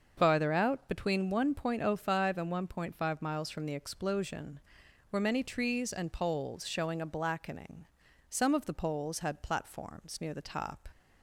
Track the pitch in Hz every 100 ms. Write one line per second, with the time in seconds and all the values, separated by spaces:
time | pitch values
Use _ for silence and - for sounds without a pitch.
0 | _ - 170 156 151 160 226 269 - 180
1 | 202 190 190 202 277 285 240 233 208 208
2 | - 190 190 180 170 175 185 - 170 -
3 | 160 156 156 156 156 - 151 143 - -
4 | 190 202 190 - 147 143 - - - -
5 | - 202 208 254 254 - 240 240 247 -
6 | 170 - 175 151 131 117 - - 160 165
7 | 160 156 160 160 - 151 - 165 165 _
8 | - - _ - 262 302 - 160 165 151
9 | 147 165 165 147 - 165 - - - -
10 | - - 160 147 - 151 - - - -
11 | _ -